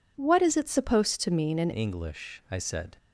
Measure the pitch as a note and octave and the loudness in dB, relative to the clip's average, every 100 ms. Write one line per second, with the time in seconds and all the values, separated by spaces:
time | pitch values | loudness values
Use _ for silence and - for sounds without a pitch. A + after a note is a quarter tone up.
0 | _ - C#4 F4+ F4+ D#4 C#4+ - B3+ A3 | _ -4 2 4 4 2 0 -2 2 2
1 | G#3+ - - E3+ D#3 D#3+ E3+ A2 A2 F2+ | 2 -2 0 0 0 0 0 0 -2 -2
2 | E2 D2+ - - _ F#2 - E2 F#2 - | -6 -8 -14 -18 _ -8 -4 -6 -8 -16
3 | _ | _